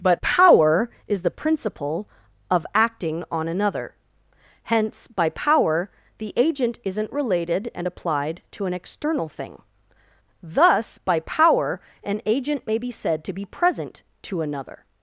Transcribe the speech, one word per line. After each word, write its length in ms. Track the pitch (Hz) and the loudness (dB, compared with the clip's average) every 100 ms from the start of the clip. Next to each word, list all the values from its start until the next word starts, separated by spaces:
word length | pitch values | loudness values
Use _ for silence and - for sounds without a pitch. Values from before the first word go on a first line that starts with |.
But 200 | 180 175 | 2 2
power 680 | - - 370 220 156 165 233 - - | 0 6 8 8 6 4 0 -8 -4
is 140 | 196 | -2
the 100 | 170 | -2
principle 760 | - 311 320 226 - 143 165 208 _ _ _ _ | -2 0 0 -2 -6 -6 -6 -8 _ _ _ _
of 160 | 180 156 | -2 0
acting 500 | 208 226 _ 165 160 - | 0 0 _ -4 -4 -4
on 160 | 160 160 | -4 -2
another; 480 | 180 208 147 123 _ _ _ _ _ _ _ | 0 -2 -2 -8 _ _ _ _ _ _ _
hence 440 | - 226 208 - - | -2 0 0 -6 -10
by 220 | - 165 | -2 -2
power 640 | - - 311 185 160 202 _ _ _ | -2 0 2 2 0 -4 _ _ _
the 160 | 214 | -6
agent 440 | - 302 277 240 233 | 0 0 2 -2 -2
isn't 280 | 190 190 214 | -6 -4 -4
related 600 | 285 262 175 170 175 233 | -4 -2 -2 0 -2 -4
and 120 | 180 | -6
applied 560 | 175 - 175 147 147 170 _ | -8 -6 -4 -2 -2 -8 _
to 120 | - | -6
an 80 | 190 | -4
external 560 | 180 - - 302 320 160 | -4 -8 -6 -4 -2 -4
thing; 320 | - 113 71 _ _ _ _ _ _ _ _ | -8 -12 -12 _ _ _ _ _ _ _ _
thus 580 | 160 180 349 214 233 - | -6 2 4 4 0 -6
by 200 | - 170 | -2 -2
power 600 | - - 320 269 139 180 _ _ | -2 2 4 4 0 -4 _ _
an 180 | - 202 | -6 -4
agent 380 | - 262 262 294 | 0 -2 0 -4
may 140 | - 220 | -2 -4
be 120 | 247 | -4
said 320 | - 190 156 | -4 -2 -2
to 80 | 175 | -4
be 120 | 175 | -8
present 580 | 196 - 359 220 147 - _ _ | -10 0 0 0 -8 -12 _ _
to 180 | - 180 | -6 -4
another. 440 | 151 143 - - _ _ | -4 -6 -10 -16 _ _